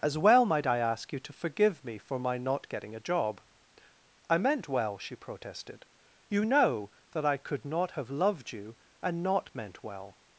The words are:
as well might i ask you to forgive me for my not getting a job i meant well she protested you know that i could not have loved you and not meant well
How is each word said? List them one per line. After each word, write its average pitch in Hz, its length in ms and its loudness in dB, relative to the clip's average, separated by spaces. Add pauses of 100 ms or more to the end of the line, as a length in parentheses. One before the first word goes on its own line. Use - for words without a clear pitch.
as 147 140 0
well 226 280 8
might 151 200 2
i 123 140 2
ask 113 340 0
you 135 60 -4
to - 140 -12
forgive 170 520 0
me 113 140 -8
for - 180 -6
my 127 220 0
not 131 300 -2
getting 107 260 -6
a 113 40 -8
job 113 400 -2 (880)
i 170 120 4
meant 254 280 0
well 110 300 0
she - 180 -10
protested - 680 -12 (420)
you 202 160 0
know 214 480 2 (220)
that 147 140 -2
i 143 100 4
could 135 300 -6
not 165 260 -2
have 123 180 -8
loved 156 440 -2
you 107 240 -12 (240)
and 170 200 -2
not 185 320 -2
meant 107 300 -10
well 98 360 -12 (180)